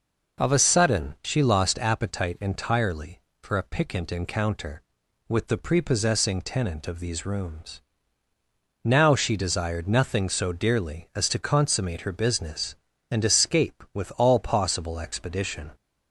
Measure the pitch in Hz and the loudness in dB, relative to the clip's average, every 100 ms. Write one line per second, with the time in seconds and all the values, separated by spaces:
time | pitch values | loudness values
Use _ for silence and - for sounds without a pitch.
0 | _ _ _ - 127 139 - 175 175 98 | _ _ _ -2 2 4 4 4 4 2
1 | 69 - - 151 131 98 95 - 113 110 | -2 -10 -2 2 4 4 2 0 -2 0
2 | 107 - 90 87 101 92 - 120 107 78 | -2 -2 -4 -2 -4 -4 0 0 0 -2
3 | 78 90 _ _ - 101 - - 165 98 | -10 -16 _ _ -4 -4 -2 -4 -4 -4
4 | 85 87 87 110 107 101 78 80 _ _ | -4 -4 -4 -2 -2 -2 -8 -12 _ _
5 | _ _ _ 117 - 113 - 175 - 117 | _ _ _ -2 0 -4 2 0 2 2
6 | 110 107 - 92 - 131 113 80 - 85 | 2 2 0 -2 -4 -2 -2 -4 -8 -8
7 | 87 82 98 101 90 78 - - _ _ | -6 -6 -4 -4 -6 -10 -14 -18 _ _
8 | _ _ _ _ _ _ _ _ 113 131 | _ _ _ _ _ _ _ _ 2 6
9 | 160 131 - 104 95 92 85 85 87 120 | 6 4 2 0 0 -2 -2 -4 2 2
10 | 135 110 95 - 92 87 107 120 82 80 | 2 0 0 -2 -2 0 0 0 -2 -8
11 | - 101 - - - 147 147 - 92 82 | -10 -4 -2 -2 2 2 2 0 -2 -4
12 | - 90 117 113 76 - - - _ _ | -8 -2 -2 0 -6 -6 -8 -10 _ _
13 | _ 117 107 - - 165 123 _ - 101 | _ 0 2 2 2 2 0 _ -10 -8
14 | 95 - 123 123 - 110 90 - 82 82 | -6 2 4 4 4 0 2 -2 -4 -8
15 | - - 90 92 95 - 78 - _ _ | -8 -8 -6 -4 -4 -6 -12 -16 _ _
16 | _ | _